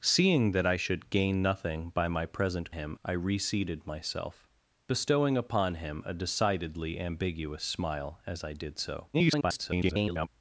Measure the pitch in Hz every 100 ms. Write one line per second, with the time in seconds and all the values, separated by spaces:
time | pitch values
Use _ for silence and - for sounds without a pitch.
0 | - - 190 160 110 92 90 90 - 90
1 | - 98 98 95 95 98 85 80 82 87
2 | 85 82 82 - 95 87 82 82 76 -
3 | - 90 90 101 - 104 90 80 80 76
4 | - 85 82 - _ _ _ _ - 123
5 | - 147 143 131 117 110 92 82 80 76
6 | - 85 90 - 107 95 82 80 82 87
7 | 87 82 92 80 78 76 - - 85 76
8 | 71 80 - 87 78 76 78 - - 73
9 | - 156 170 151 90 - - 90 90 90
10 | 104 85 80 _